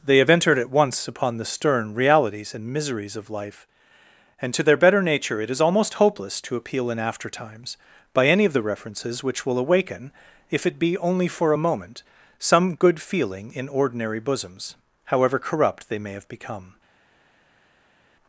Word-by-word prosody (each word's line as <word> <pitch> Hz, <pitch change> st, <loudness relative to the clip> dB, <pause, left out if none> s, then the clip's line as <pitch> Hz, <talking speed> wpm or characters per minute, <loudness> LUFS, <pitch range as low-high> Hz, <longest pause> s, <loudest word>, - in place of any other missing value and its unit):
They 140 Hz, -2 st, +5 dB
have 135 Hz, +4 st, +7 dB
entered 165 Hz, -3 st, +5 dB
at 125 Hz, 0 st, -3 dB
once 145 Hz, -3 st, +2 dB
upon 120 Hz, -2 st, -4 dB
the 110 Hz, -, -7 dB
stern 120 Hz, -8 st, -1 dB
realities 125 Hz, -5 st, +2 dB
and 110 Hz, -3 st, -11 dB
miseries 120 Hz, -6 st, -5 dB
of 110 Hz, -1 st, -12 dB
life, 105 Hz, -1 st, -11 dB, 0.7 s
and 130 Hz, -, -4 dB
to 165 Hz, -, +1 dB
their 150 Hz, -2 st, +6 dB
better 185 Hz, +4 st, +6 dB
nature 150 Hz, -, -1 dB
it 110 Hz, +4 st, -5 dB
is 130 Hz, -, -1 dB
almost 200 Hz, +7 st, +2 dB
hopeless 210 Hz, 0 st, +1 dB
to 125 Hz, -, -7 dB
appeal 120 Hz, +1 st, -5 dB
in 115 Hz, -, -4 dB
aftertimes, 115 Hz, +1 st, -8 dB, 0.3 s
by 130 Hz, -, +3 dB
any 175 Hz, +9 st, +6 dB
of 200 Hz, -, 0 dB
the 135 Hz, -, 0 dB
references 110 Hz, +3 st, -6 dB
which 130 Hz, -1 st, -4 dB
will 125 Hz, -2 st, -1 dB
awaken, 175 Hz, -2 st, -1 dB, 0.4 s
if 150 Hz, 0 st, -2 dB
it 175 Hz, -6 st, -2 dB
be 170 Hz, +3 st, 0 dB
only 180 Hz, 0 st, 0 dB
for 165 Hz, -2 st, 0 dB
a -, -, +1 dB
moment, 150 Hz, -, -4 dB, 0.4 s
some 175 Hz, +1 st, +4 dB
good 170 Hz, +1 st, +3 dB
feeling 105 Hz, -, -5 dB
in 130 Hz, 0 st, -8 dB
ordinary 120 Hz, -5 st, -3 dB
bosoms, 110 Hz, -6 st, -5 dB, 0.3 s
however 130 Hz, 0 st, +1 dB
corrupt 155 Hz, +2 st, -2 dB
they 105 Hz, -, -5 dB
may 105 Hz, -1 st, -10 dB
have 100 Hz, 0 st, -13 dB
become. 105 Hz, -6 st, -14 dB
130 Hz, 175 wpm, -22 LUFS, 110-160 Hz, 0.7 s, have